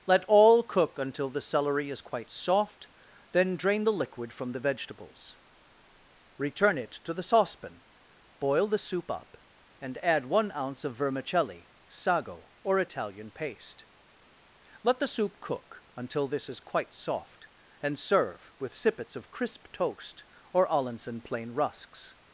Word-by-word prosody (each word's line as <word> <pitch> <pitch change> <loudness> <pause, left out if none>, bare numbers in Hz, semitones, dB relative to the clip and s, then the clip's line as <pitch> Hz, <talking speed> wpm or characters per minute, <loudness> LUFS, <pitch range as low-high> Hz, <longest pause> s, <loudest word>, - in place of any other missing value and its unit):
Let 185 0 +5
all 215 +3 +9
cook 185 -8 +1
until 135 0 -3
the 145 +2 -4
celery 145 -1 +1
is 130 - -1
quite 120 -3 -8
soft, 205 +3 +1 0.5
then 185 +1 +4
drain 200 +4 +1
the 220 0 +4
liquid 120 - -5
from 130 -1 -7
the 130 - -6
vegetables. 140 0 -5 1.0
Return 170 +9 +3
it - - -7
to 165 - -3
the 185 - -5
saucepan, 210 +1 +2 0.6
boil 140 +7 +3
the 215 0 +1
soup 180 -2 +1
up, - - -9 0.4
and 130 -2 -9
add 160 -6 +3
one 205 - +2
ounce 135 +1 -4
of 145 -5 -5
vermicelli, 135 - -1 0.2
sago, - - -1
or 195 0 +3
Italian 110 - -4
paste; - - -6 1.0
let 250 +3 +3
the 280 - 0
soup 215 -5 +2
cook - - -9
until 135 +3 -3
this 145 -2 -2
is - - -2
quite - - -3
soft, - - -4 0.3
and 145 -1 -2
serve 195 -1 +2
with - - -7
sippets 440 - +1
of - - -12
crisp 245 -2 -4
toast, - - -4 0.3
or 185 +1 +6
Allinson 120 -3 -1
plain 120 0 -7
rusks. - - -3
150 Hz, 150 wpm, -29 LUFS, 130-200 Hz, 1.0 s, all